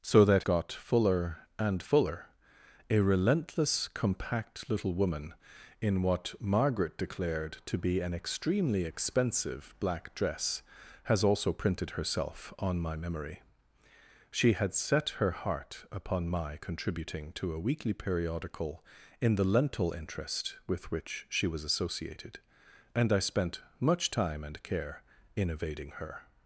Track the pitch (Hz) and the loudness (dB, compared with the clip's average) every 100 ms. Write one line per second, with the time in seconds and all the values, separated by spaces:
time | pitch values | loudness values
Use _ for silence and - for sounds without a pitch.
0 | - 113 101 98 - 85 - - - 120 | 8 8 10 6 4 0 0 -12 0 2
1 | 104 92 87 80 - - 107 92 - 147 | 4 2 0 -6 -14 -4 0 0 2 2
2 | 90 82 - _ _ - - - _ 110 | 2 -4 -14 _ _ -20 -20 -20 _ 4
3 | 98 95 98 160 160 - 147 - - - | 6 6 4 2 0 -2 0 0 -4 -2
4 | 107 92 - 117 - - - 110 98 90 | 0 0 -2 -4 -4 -14 -4 -2 0 2
5 | 98 76 78 - - - - - 107 95 | 2 0 -8 -14 -20 -20 -20 -4 0 2
6 | 92 90 - - 98 104 139 107 82 - | 4 2 -2 -6 0 2 2 2 -2 -2
7 | 90 - 87 80 78 - - 90 90 90 | -6 -2 -2 -2 -4 -10 -6 0 2 0
8 | 87 87 - - 151 202 165 101 82 - | 0 -4 -6 -4 0 2 2 2 0 -4
9 | - - 127 - 73 65 - - 95 82 | 0 2 2 0 -4 -6 -10 -4 -2 -2
10 | - - 92 76 - - _ - - - | -8 -2 -2 -2 -6 -6 _ -20 -20 -16
11 | - 107 101 104 - 82 104 90 85 - | 0 4 4 4 2 0 0 0 -2 -4
12 | 80 - 73 - - - 98 87 82 80 | -4 -2 -4 -8 -16 -4 -2 0 -2 -4
13 | 87 82 73 - - _ _ _ _ - | -4 -6 -6 -12 -18 _ _ _ _ -20
14 | - - _ - 120 104 98 - - 147 | -20 -20 _ 2 4 4 0 -2 0 0
15 | - - 98 85 104 73 - - - 95 | 0 0 0 0 -4 -4 -6 -18 -10 -10
16 | - 92 85 87 76 73 - 82 - 85 | -2 -2 0 -2 -4 -8 -8 -4 -4 -4
17 | 80 80 76 - 92 80 98 160 123 101 | -6 -8 -8 -6 -4 -2 -2 -2 -4 -4
18 | - 87 85 82 87 - 80 73 - - | -2 0 0 -4 -8 -6 -6 -6 -18 -20
19 | - - 117 101 95 110 143 - 85 82 | -20 0 2 4 4 4 2 0 -2 -2
20 | 78 - 78 - - - - 90 - 80 | -8 -10 -8 -8 -8 -12 -6 -6 -2 -6
21 | - - - - 98 80 76 - 87 - | -6 -12 -6 -2 -2 -2 -4 -2 -2 -4
22 | 76 76 - - _ _ - - _ 120 | -8 -10 -14 -16 _ _ -20 -20 _ 0
23 | 113 101 - - 90 - - _ 127 175 | 4 2 2 0 -2 -4 -16 _ 0 2
24 | - - 87 76 73 76 - 87 73 - | 0 0 -2 -2 -8 -12 -4 -4 -4 -10
25 | _ - - - 90 78 80 76 71 - | _ -20 -10 -2 -2 -2 -4 -6 -10 -10
26 | 78 - - _ | -10 -12 -18 _